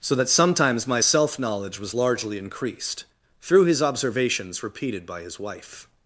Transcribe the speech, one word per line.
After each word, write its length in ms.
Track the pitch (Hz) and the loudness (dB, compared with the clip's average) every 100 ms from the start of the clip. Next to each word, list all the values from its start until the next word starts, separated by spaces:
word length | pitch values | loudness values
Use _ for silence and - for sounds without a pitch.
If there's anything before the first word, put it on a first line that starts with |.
So 140 | - | 0
that 140 | 131 123 | 0 4
sometimes 580 | - 175 170 139 117 127 | 4 4 4 4 2 0
my 140 | 120 | 2
self 400 | - 156 151 - | 4 4 2 -2
knowledge 420 | 120 101 98 92 | -4 -4 -6 -10
was 160 | 98 | -6
largely 420 | 113 123 120 110 104 | 0 0 0 -4 -8
increased, 680 | 98 - 123 - - - - _ _ _ | -8 -6 -6 -6 -8 -8 -12 _ _ _
through 240 | - 185 | 4 6
his 160 | 175 143 | 6 4
observations 840 | 147 127 131 113 123 - 95 87 | 2 0 -2 0 0 -2 -6 -8
repeated 440 | 110 - 135 98 85 | -8 -6 -6 -6 -10
by 160 | 87 | -12
his 160 | 87 - | -10 -10
wife. 500 | 101 90 - - - _ | -10 -10 -14 -18 -18 _